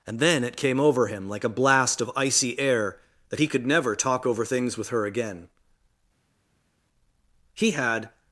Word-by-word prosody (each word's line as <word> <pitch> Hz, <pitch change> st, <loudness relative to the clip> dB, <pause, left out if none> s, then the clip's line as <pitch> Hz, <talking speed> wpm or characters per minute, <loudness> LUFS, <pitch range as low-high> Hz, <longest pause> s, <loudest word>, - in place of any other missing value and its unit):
And 110 Hz, +2 st, -9 dB
then 155 Hz, -4 st, +4 dB
it 120 Hz, -, -6 dB
came 135 Hz, -2 st, 0 dB
over 140 Hz, -3 st, +3 dB
him 100 Hz, -2 st, -9 dB
like 105 Hz, 0 st, -9 dB
a -, -, 0 dB
blast 130 Hz, +2 st, +3 dB
of -, -, -4 dB
icy 130 Hz, -2 st, +2 dB
air 125 Hz, -6 st, 0 dB, 0.3 s
that 150 Hz, -, -5 dB
he 155 Hz, -, +3 dB
could 135 Hz, -5 st, -3 dB
never 155 Hz, +5 st, +2 dB
talk 130 Hz, -1 st, 0 dB
over 115 Hz, -1 st, -1 dB
things 125 Hz, 0 st, -3 dB
with 110 Hz, -, -7 dB
her 115 Hz, -3 st, -1 dB
again. 105 Hz, -5 st, -7 dB, 2.0 s
He 220 Hz, +1 st, +1 dB
had 115 Hz, -, -2 dB
125 Hz, 175 wpm, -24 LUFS, 115-135 Hz, 2.0 s, then